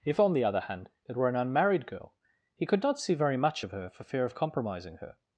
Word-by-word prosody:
If, 150 +4 -1
on 200 -3 +7
the 135 -5 +3
other 100 - +1
hand, 95 -1 -9 0.2
it 125 - -9
were 125 0 +3
an 125 - -2
unmarried 135 +10 +3
girl, - - -13 0.4
he - - -2
could 205 -2 +2
not 285 0 +2
see 195 -10 +1
very 145 -5 +1
much 155 -2 +1
of 105 - -8
her 95 -2 -8
for 90 - -18
fear 130 -2 -2
of 125 +1 -5
compromising 105 - -4
her. - - -15
130 Hz, 255 wpm, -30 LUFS, 105-155 Hz, 0.4 s, on